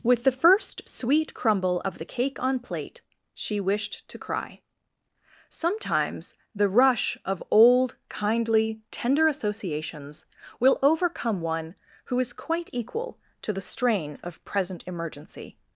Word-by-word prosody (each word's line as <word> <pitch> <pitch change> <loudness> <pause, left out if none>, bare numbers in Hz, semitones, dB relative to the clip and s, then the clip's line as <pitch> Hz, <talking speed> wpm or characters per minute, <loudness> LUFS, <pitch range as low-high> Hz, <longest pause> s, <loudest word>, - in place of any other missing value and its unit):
With 240 0 +3
the 265 - +5
first 340 - +4
sweet 295 +6 +1
crumble 185 -5 +1
of 195 - -5
the 160 - -6
cake 260 +7 -3
on 260 0 0
plate, 245 - -8 0.3
she 210 -1 -2
wished 200 +2 -2
to - - -9
cry. - - -6 0.9
Sometimes 360 +7 0 0.2
the 205 0 +2
rush 245 +2 +4
of 195 -1 -3
old, 245 +3 +6
kindly, 220 0 0
tender 280 +6 +2
associations 160 - -2 0.3
will 265 +2 +4
overcome 285 - +1
one 165 +1 -4 0.3
who 250 - -1
is 245 -1 +1
quite 335 +1 -4
equal 450 - -5 0.2
to 210 - -2
the 195 - -5
strain 195 - 0
of 175 -1 -10
present 190 -3 -2
emergency. 165 -4 -8
225 Hz, 135 wpm, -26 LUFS, 185-260 Hz, 0.9 s, old